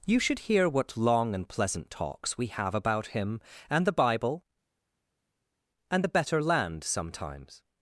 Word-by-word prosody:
You 225 Hz, +6 st, +4 dB
should 270 Hz, -3 st, 0 dB
hear 195 Hz, -4 st, +6 dB
what 135 Hz, -6 st, -1 dB
long 115 Hz, -2 st, +3 dB
and 95 Hz, -2 st, -6 dB
pleasant -, -, -3 dB
talks -, -, -5 dB
we 125 Hz, +1 st, -3 dB
have 100 Hz, -2 st, -4 dB
about 110 Hz, 0 st, -1 dB
Him, 110 Hz, +1 st, -3 dB, 0.3 s
and 155 Hz, +4 st, +3 dB
the 205 Hz, -, +4 dB
Bible, 120 Hz, -, +1 dB, 1.5 s
and 185 Hz, +1 st, +2 dB
the 195 Hz, -, +1 dB
better 160 Hz, -4 st, +2 dB
land' 95 Hz, -, 0 dB
sometimes." 80 Hz, -5 st, -6 dB
120 Hz, 155 wpm, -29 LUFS, 105-170 Hz, 1.5 s, hear